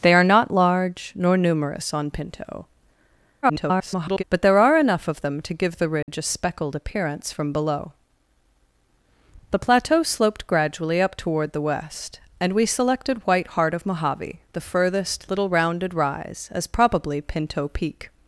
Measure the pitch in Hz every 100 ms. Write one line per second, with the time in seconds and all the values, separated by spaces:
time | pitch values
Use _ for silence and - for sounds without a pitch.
0 | 175 175 180 208 - 190 180 180 185 180
1 | - 196 180 185 175 160 143 - - 151
2 | 147 - 170 - - - - _ _ _
3 | _ _ _ _ 269 151 156 185 - 185
4 | 156 190 190 175 196 196 240 320 277 175
5 | - 151 143 143 - 165 180 165 165 156
6 | 147 156 - - 180 - 151 147 - -
7 | 156 147 - - 147 147 151 143 - _
8 | _ _ _ _ _ _ _ _ _ _
9 | _ _ _ - _ 196 - 247 - 320
10 | 320 - 214 214 - 165 151 - 160 170
11 | 190 - 175 156 151 151 147 143 156 -
12 | - - - - 180 196 226 - 247 254
13 | - 247 - 185 - - 160 170 202 170
14 | 151 139 - - _ 175 - 180 180 196
15 | 180 - - 190 196 175 165 175 185 170
16 | 143 160 - - - 180 - - 233 180
17 | 147 143 - 160 151 - 143 - 156 -
18 | - _